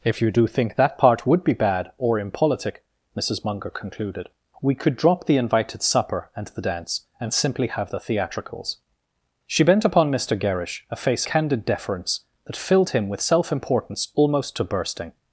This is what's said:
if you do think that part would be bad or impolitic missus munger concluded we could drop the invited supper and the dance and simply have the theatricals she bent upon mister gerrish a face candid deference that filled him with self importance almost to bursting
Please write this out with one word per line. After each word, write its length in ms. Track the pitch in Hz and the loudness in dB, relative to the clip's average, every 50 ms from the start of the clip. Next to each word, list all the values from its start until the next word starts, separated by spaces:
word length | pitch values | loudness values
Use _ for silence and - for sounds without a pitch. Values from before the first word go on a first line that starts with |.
| _ | _
if 180 | 117 110 - | -2 0 2
you 100 | 117 113 | 0 2
do 160 | 98 120 117 | 4 4 2
think 280 | 110 - - 120 110 - | 4 2 0 0 0 2
that 220 | - 131 143 - | 2 2 2 4
part 300 | - - 127 117 - - | 6 6 6 6 6 2
would 160 | 127 156 180 - | 2 2 4 4
be 100 | 165 120 | 0 0
bad 380 | - 113 101 95 92 90 - _ _ | 2 0 0 0 0 -4 -6 _ _
or 180 | 131 117 113 | 0 0 0
impolitic 680 | 107 101 101 - - 156 156 131 - - 104 - - _ _ _ _ _ _ _ | 0 -2 -6 -2 0 0 0 0 0 -4 -8 -8 -8 _ _ _ _ _ _ _
missus 300 | - - - 110 - - | -6 -4 -4 -4 -4 -4
munger 240 | 107 104 95 - 90 | -6 -6 -6 -8 -10
concluded 600 | _ - - 95 - - 107 98 92 95 90 - _ _ _ _ _ - | _ -10 -12 -10 -8 -6 -8 -6 -6 -8 -12 -12 _ _ _ _ _ -2
we 140 | - 135 135 | 0 0 0
could 200 | - - 156 127 | 2 0 0 0
drop 300 | - - 165 180 180 - | 4 2 2 2 2 0
the 120 | - 151 | 0 2
invited 460 | 131 120 113 - 113 107 - - 110 | 2 2 2 2 2 0 -2 -6 -4
supper 480 | - - - 127 113 - 104 90 - _ _ | -4 0 0 0 0 0 -4 -6 -6 _ _
and 100 | 107 104 - | -12 -12 -8
the 120 | _ - | _ -6
dance 460 | 95 101 87 85 85 - - - _ _ _ _ | -4 -4 -4 -4 -6 -8 -10 -10 _ _ _ _
and 140 | 120 113 | -6 -4
simply 340 | - - - 139 120 - 127 113 | -2 -2 -2 -2 0 -2 -2 -2
have 220 | - - - - | -2 -6 -6 -4
the 100 | - 95 | -6 -8
theatricals 760 | - - 113 101 92 - - - - - - - - - - _ _ _ _ _ _ _ _ _ _ _ _ _ _ | -4 -2 0 0 0 -2 -4 -10 -10 -10 -14 -10 -10 -10 -10 _ _ _ _ _ _ _ _ _ _ _ _ _ _
she 160 | _ - - | _ 2 4
bent 220 | 156 156 190 214 214 | 6 6 6 4 4
upon 260 | 202 - 180 160 147 | 4 4 4 4 4
mister 260 | 135 123 - - 113 | 0 -2 0 -2 -2
gerrish 480 | 98 98 101 92 90 87 - - - _ _ | 0 0 0 0 -2 -4 -6 -10 -14 _ _
a 80 | - | -14
face 300 | - - 139 120 113 - | -4 0 0 0 0 -2
candid 400 | - - 156 156 147 139 117 104 | 0 0 0 2 2 -2 -2 0
deference 560 | - 104 - - - 98 90 92 - - - _ _ _ _ _ | -2 -4 -2 -2 -6 -6 -6 -4 -6 -8 -8 _ _ _ _ _
that 100 | - - | -14 -12
filled 340 | - - - 185 190 185 - | -10 0 2 4 4 4 2
him 200 | - 120 104 98 | 0 -2 -2 -2
with 100 | 101 - | -4 -4
self 320 | - - 165 170 170 - | 0 2 2 2 2 0
importance 580 | 151 135 - - 131 110 - - 104 - - - _ | -4 -4 -2 0 0 0 0 -4 -8 -8 -8 -4 _
almost 400 | - 147 147 147 143 - - _ | 2 2 4 2 0 -2 -4 _
to 80 | - 107 | -4 -4
bursting 480 | - - 95 85 - - - 85 82 _ _ _ _ | -2 -2 -4 -4 -4 -6 -10 -12 -12 _ _ _ _